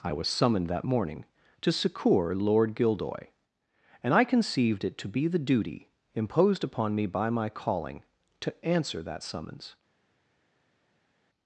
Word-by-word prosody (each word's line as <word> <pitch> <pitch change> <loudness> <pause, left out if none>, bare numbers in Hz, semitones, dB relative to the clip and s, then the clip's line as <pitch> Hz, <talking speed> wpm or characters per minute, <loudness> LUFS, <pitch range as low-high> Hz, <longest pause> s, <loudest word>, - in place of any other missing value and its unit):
"I - - -3
was - - -2
summoned 105 -9 +2
that 85 0 -3
morning 115 -12 -2 0.4
to - - +3
succour 85 +1 +2
Lord 105 +3 +3
Gildoy, 110 -4 -1 0.7
and 120 - +2
I 235 - +9
conceived 155 - +2
it 95 - -4
to - - -8
be 130 +10 0
the 180 +2 0
duty 130 -8 -1 0.2
imposed 170 - +3
upon 110 -4 -2
me 105 0 0
by 105 +4 -2
my 115 -2 -1
calling 110 - -5 0.4
to - - -7
answer 165 - 0
that 80 -1 -9
summons." - - -10
110 Hz, 140 wpm, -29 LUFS, 100-135 Hz, 0.7 s, I